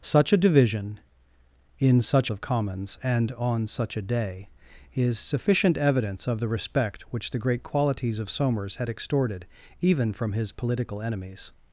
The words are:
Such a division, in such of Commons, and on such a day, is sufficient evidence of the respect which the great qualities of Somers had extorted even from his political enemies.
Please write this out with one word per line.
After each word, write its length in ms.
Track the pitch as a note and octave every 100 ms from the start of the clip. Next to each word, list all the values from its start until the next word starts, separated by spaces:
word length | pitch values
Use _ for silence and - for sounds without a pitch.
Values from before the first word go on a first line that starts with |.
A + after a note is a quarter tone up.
Such 300 | - D3 D3+
a 40 | F#3+
division, 600 | F#3+ D3 A#2 G#2+ G2+ G#2 _ _ _ _ _ _ _ _
in 240 | C3+ B2
such 300 | A#2+ C#3 B2+
of 100 | G#2
Commons, 580 | - A#2+ G#2 F#2+ G2 -
and 300 | C3 A#2+ A#2
on 340 | A2+ A#2+ A#2 G#2+
such 300 | - A2+ A2
a 40 |
day, 460 | G2 A#2+ G#2 F#2 G2 - - - -
is 240 | C3 B2 A#2
sufficient 580 | - C#3 - G3 F#3+ C#3+
evidence 520 | C#3+ C3 G#2+ F#2+ -
of 100 | A2+
the 80 | A2+
respect 560 | A2 - C#3 A2 - -
which 200 | A#2 -
the 80 | B2
great 240 | B2 B2
qualities 580 | - C#3+ C#3+ C3+ A#2+ A2
of 100 | G#2
Somers 460 | - C#3 A2 G2 -
had 120 | A#2
extorted 580 | A2 - C#3 B2+ F#2 - - - -
even 320 | F3+ D#3 A2+
from 180 | G2 A2
his 220 | G#2 G#2+
political 500 | - A#2 A#2+ A#2 G#2
enemies. 480 | A2+ G#2 F#2 F#2+ - _ _